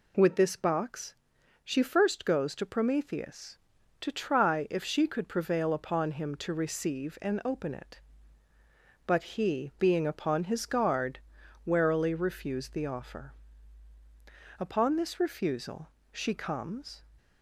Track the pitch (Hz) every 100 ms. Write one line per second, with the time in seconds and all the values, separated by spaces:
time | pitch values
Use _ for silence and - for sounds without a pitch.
0 | _ - 185 185 185 - 175 156 233 -
1 | - _ _ _ _ _ - - 254 339
2 | 403 - - 156 139 - 196 233 233 277
3 | 277 143 - - - - _ _ _ _
4 | - - - 269 190 156 147 185 - -
5 | 311 - 185 180 165 170 160 156 - 165
6 | 160 143 151 143 - 160 156 - 165 135
7 | 143 - 202 208 247 262 165 - - -
8 | - - - - _ _ _ _ _ _
9 | - 170 - - 214 139 139 - 185 175
10 | 151 151 160 156 175 226 - 247 208 131
11 | 127 - - - - - - 170 160 160
12 | 160 165 180 - 143 131 131 151 147 123
13 | 131 - 135 - - - - - - -
14 | - - - - - - 180 214 247 311
15 | 339 - 349 - 175 127 - 127 156 _
16 | _ - - 202 - 143 113 226 - -
17 | - - _ _